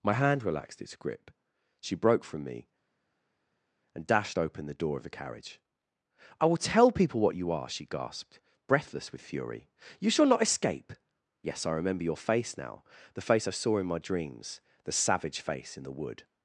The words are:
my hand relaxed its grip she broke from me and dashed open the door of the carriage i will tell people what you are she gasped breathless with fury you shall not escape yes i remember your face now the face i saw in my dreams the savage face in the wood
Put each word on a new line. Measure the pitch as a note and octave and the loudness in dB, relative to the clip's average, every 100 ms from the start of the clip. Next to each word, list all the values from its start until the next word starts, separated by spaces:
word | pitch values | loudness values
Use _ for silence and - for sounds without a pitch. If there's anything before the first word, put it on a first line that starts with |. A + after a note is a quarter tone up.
my | G#2 | 2
hand | A2+ C#3 C#3+ | 4 4 2
relaxed | G#2 D2+ - - | 0 -4 -6 -16
its | - | -16
grip | - C#2 - - _ _ _ _ _ | -8 -8 -8 -16 _ _ _ _ _
she | - | -8
broke | F2+ A2+ A#2 | 2 4 4
from | - D#2 | 0 -8
me | C2+ A#1+ - _ _ _ _ _ _ _ _ _ _ _ _ | -8 -10 -16 _ _ _ _ _ _ _ _ _ _ _ _
and | - D#2+ | -14 2
dashed | A2 G2+ - | 2 2 -2
open | D#2+ - D2 | -2 -4 -10
the | D2 | -4
door | E2 | -2
of | C#2 | -2
the | C#2+ | -8
carriage | - C#2 A1+ - - _ _ _ _ _ _ - - | -12 -12 -12 -16 -20 _ _ _ _ _ _ -20 0
i | |
will | D#3+ E3+ | 2 2
tell | - A3 B3 | 2 8 8
people | - E3+ A#2+ | 8 2 4
what | G#2 | 2
you | F2+ F2 | 2 -2
are | D#2+ B1 | -2 -4
she | - | -10
gasped | D2+ D2 B1+ - - - _ _ - | -6 -6 -6 -10 -16 -20 _ _ 0
breathless | C#3 - D2 - | 0 0 -12 -12
with | - | -16
fury | - C#2+ A#1+ A1+ _ _ - - | -8 -8 -8 -10 _ _ -20 -4
you | G3+ | 0
shall | C4 D4 | 4 6
not | A#3+ | 6
escape | A3 - A#2 D2 - - _ _ _ _ | 2 2 0 -2 -10 -20 _ _ _ _
yes | D#2+ - | -10 -6
i | E2 | -2
remember | D#2+ F#2 F#2 | 0 0 -2
your | E2 D#2 | -2 -2
face | - A2+ A#2 | 0 0 -2
now | - B1+ G1+ _ - - | -10 -12 -14 _ -20 -16
the | - - | -14 0
face | A2+ G2 | 2 2
i | |
saw | - A#2 G#2+ | -4 0 0
in | F#2 | 0
my | E2+ | -4
dreams | - F#2 D2+ A#1+ - - _ _ | -2 -4 -4 -10 -14 -16 _ _
the | - | -6
savage | - - F#2 D2+ - | -2 2 2 0 -6
face | - C#2 - | -6 -8 -10
in | - | -14
the | C2+ | -12
wood | C2+ C#2+ - - _ | -8 -8 -10 -18 _